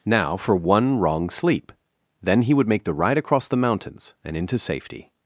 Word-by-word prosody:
Now - - +2
for - - +1
one 105 +9 +3
wrong 80 -3 0
sleep; - - -1 0.5
then 120 - +3
he 140 +5 +2
would 135 -4 +3
make 105 -1 0
the - - -2
ride 135 - +1
across 145 -4 +1
the 130 - -1
mountains 120 -5 -3
and 80 - -9
into 90 +9 -3
safety. 115 - -5
120 Hz, 195 wpm, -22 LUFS, 90-130 Hz, 0.5 s, one